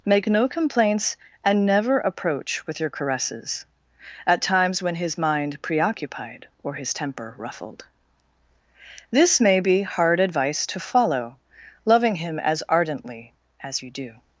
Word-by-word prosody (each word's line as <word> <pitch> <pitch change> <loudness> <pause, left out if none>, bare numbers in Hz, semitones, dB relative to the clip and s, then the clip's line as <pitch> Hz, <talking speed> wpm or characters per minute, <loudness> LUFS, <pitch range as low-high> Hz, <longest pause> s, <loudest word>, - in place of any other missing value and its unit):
Make 200 -1 +3
no 215 +4 +3
complaints, 235 -10 +1 0.3
and 200 0 +3
never 210 +7 +3
approach 175 - -3
with 160 0 -8
your 155 -1 -2
caresses 135 -4 -4 0.6
at 175 0 +3
times 185 0 +2
when 175 -1 -2
his 170 -2 -4
mind 150 -3 -1
preoccupied 160 - -3 0.2
or 140 - -6
his 140 -3 -4
temper 125 -7 -8
ruffled. - - -12 1.3
This 320 +8 +6
may 195 -5 +6
be 190 +1 +3
hard 170 -3 +1
advice 150 -6 +1
to 190 - -6
follow, 135 - 0 0.5
loving 230 -1 +5
him 165 -2 -6
as 155 +1 -1
ardently 135 -8 -2 0.3
as 135 0 -4
you 130 - -14
do. 120 -3 -11
170 Hz, 140 wpm, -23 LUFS, 145-200 Hz, 1.3 s, This